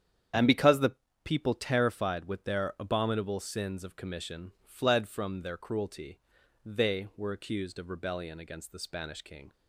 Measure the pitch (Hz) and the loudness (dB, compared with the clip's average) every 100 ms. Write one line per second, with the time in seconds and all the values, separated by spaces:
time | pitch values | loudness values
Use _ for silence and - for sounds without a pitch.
0 | _ _ _ 110 123 135 147 139 135 - | _ _ _ 4 6 8 8 8 4 2
1 | _ _ - 156 - 117 - 123 120 - | _ _ -2 0 2 -2 2 4 4 2
2 | 98 87 87 98 - 101 95 - 101 110 | -2 -2 -4 -6 -2 -2 -2 -6 -2 2
3 | 110 110 101 98 - 110 98 95 90 - | 2 0 0 -4 -4 -4 -4 -6 -10 -10
4 | 95 87 - 82 92 _ _ - 131 120 | -8 -8 -8 -10 -12 _ _ 0 4 4
5 | 107 - 101 95 87 85 - 110 101 - | 0 -6 -4 -4 -6 -10 -4 -4 -4 -8
6 | 73 - _ _ _ _ 110 104 110 95 | -14 -16 _ _ _ _ -10 0 2 2
7 | 101 - 104 101 - 107 92 - 87 90 | -6 -6 -6 -6 -6 -4 -4 -8 -10 -6
8 | 92 90 85 80 85 82 - 90 - 87 | -4 -6 -8 -12 -12 -12 -12 -14 -10 -8
9 | 78 76 - 73 69 _ | -8 -10 -14 -18 -20 _